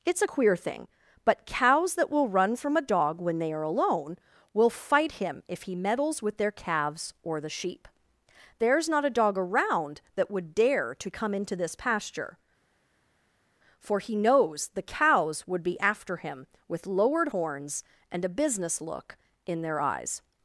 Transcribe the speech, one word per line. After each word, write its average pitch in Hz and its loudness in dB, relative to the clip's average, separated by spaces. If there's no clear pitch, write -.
It's 349 0
a 392 2
queer 214 4
thing, - -8
but - 2
cows 294 4
that 339 0
will 294 2
run 190 4
from 294 -2
a 302 0
dog 170 0
when 170 0
they 160 -2
are 156 -4
alone 175 -2
will 226 6
fight 294 0
him 170 -6
if 180 -8
he 185 -8
meddles 240 -2
with 214 -4
their 208 0
calves 156 -4
or 160 -4
the 156 -10
sheep. - -10
There's 302 4
not 294 2
a 285 2
dog 214 4
around 185 0
that 190 0
would 170 -6
dare 214 2
to - -10
come 208 -4
into 196 -4
this 175 -4
pasture, 208 -6
for 208 -2
he 214 -6
knows 208 2
the 190 -4
cows 175 2
would 180 -2
be 180 -2
after 196 -2
him 143 -10
with 175 -6
lowered 262 2
horns, 151 -4
and 180 -4
a 185 -2
business 196 -2
look - -12
in 165 -4
their 156 -2
eyes. 87 -4